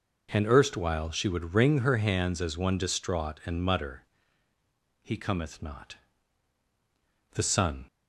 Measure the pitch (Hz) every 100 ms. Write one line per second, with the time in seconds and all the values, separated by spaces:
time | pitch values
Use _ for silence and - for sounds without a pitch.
0 | _ _ - 107 104 131 139 110 82 80
1 | 80 - 107 87 82 98 135 151 123 120
2 | 107 92 90 87 85 78 92 95 92 -
3 | - 87 76 76 - 85 92 90 71 65
4 | _ _ _ _ _ _ _ _ _ _
5 | - 110 - 92 80 - 80 71 - -
6 | _ _ _ _ _ _ _ _ _ _
7 | _ _ _ - - - 87 67 65 _